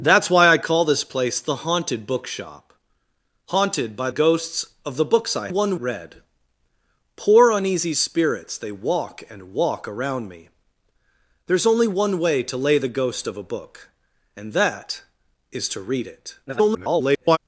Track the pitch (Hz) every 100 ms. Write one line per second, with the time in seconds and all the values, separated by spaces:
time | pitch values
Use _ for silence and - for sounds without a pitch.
0 | 139 196 - 175 175 165 - 165 156 143
1 | - 131 127 - - 135 160 175 165 117
2 | 107 127 - - 82 73 _ _ _ _
3 | _ _ _ _ - 190 196 165 113 104
4 | 127 131 156 165 - - - _ 147 131
5 | 156 220 - 123 104 180 208 180 123 104
6 | 85 - _ _ _ _ _ _ _ _
7 | _ - - 214 240 208 190 180 165 147
8 | - 170 160 107 78 - 110 101 117 170
9 | 131 - - 104 92 104 160 104 - 104
10 | 139 131 107 85 80 _ _ _ _ _
11 | _ _ _ _ - 180 226 226 233 185
12 | 208 185 170 139 117 127 143 147 127 131
13 | 127 - 120 101 95 107 78 - - _
14 | _ _ _ - 107 139 196 101 - -
15 | _ _ _ _ _ 120 - 107 95 131
16 | 98 80 - - - 135 214 226 95 165
17 | 135 143 - 160